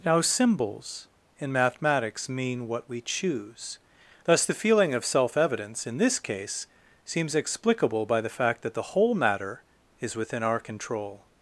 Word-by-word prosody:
Now 165 0 +4
symbols, 230 +4 +1 0.3
in 145 -2 -6
mathematics, 130 -2 +1
mean 125 -2 -4
what 115 +1 -6
we 120 -2 -8
choose; 145 - -4 0.5
thus 170 -1 +6
the - - 0
feeling 210 - +4
of 120 - -2
self 130 -2 +2
evidence, 115 -8 0
in 120 - -7
this 245 +4 +4
case, - - -6 0.4
seems 165 -3 -2
explicable 150 - +1
by 115 +1 +2
the 115 - -4
fact 115 0 -1
that - - -6
the - - -6
whole 220 +5 +4
matter 100 - 0 0.4
is - - -6
within 115 +1 -5
our 115 +1 +1
control. 105 -2 -8
125 Hz, 160 wpm, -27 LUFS, 115-165 Hz, 0.5 s, thus